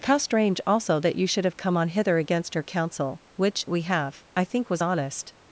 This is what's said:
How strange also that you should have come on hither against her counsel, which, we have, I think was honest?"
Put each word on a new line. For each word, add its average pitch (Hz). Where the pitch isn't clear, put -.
How 277
strange 214
also 196
that 165
you 185
should 185
have 180
come 180
on 165
hither 185
against 165
her 156
counsel, 165
which, 196
we 175
have, 160
I 180
think 247
was 175
honest?" 170